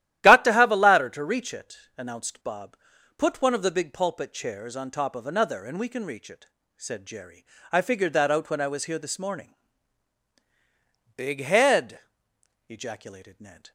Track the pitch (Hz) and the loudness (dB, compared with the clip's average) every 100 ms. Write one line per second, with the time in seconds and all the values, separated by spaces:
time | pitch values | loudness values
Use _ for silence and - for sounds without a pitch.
0 | _ _ 190 247 240 220 240 202 202 180 | _ _ 8 10 8 4 4 6 8 6
1 | 127 143 147 247 - 113 - - _ - | 4 -8 -6 -6 -6 -14 -16 -20 _ -14
2 | 123 117 - - 123 104 98 _ _ _ | -10 -10 -12 -10 -12 -10 -16 _ _ _
3 | _ _ 320 - 262 240 185 170 160 - | _ _ -2 0 0 0 -2 -2 -6 -4
4 | 180 - 139 - 131 101 117 127 131 147 | -4 -4 -12 -8 -10 -8 -12 -10 -10 -6
5 | 139 127 120 190 202 110 120 175 233 247 | -6 -6 -6 -2 -2 -4 -10 -8 -8 -8
6 | 190 107 - 90 - _ _ _ - 110 | -10 -12 -14 -20 -20 _ _ _ -12 -12
7 | 95 110 90 85 _ - - 175 185 233 | -12 -16 -16 -20 _ -20 -2 -2 0 0
8 | 180 151 143 151 156 147 143 143 - 160 | 0 2 2 0 -2 -6 -4 -6 -6 -8
9 | 147 - 190 175 - _ _ _ _ _ | -8 -8 -8 -10 -14 _ _ _ _ _
10 | _ _ _ _ _ _ _ _ _ _ | _ _ _ _ _ _ _ _ _ _
11 | _ - 127 139 135 202 277 202 120 - | _ -10 -8 -6 0 2 4 2 -2 -20
12 | _ _ _ _ _ _ _ 113 120 107 | _ _ _ _ _ _ _ -14 -12 -12
13 | 110 98 95 92 101 80 - | -16 -18 -20 -20 -20 -20 -20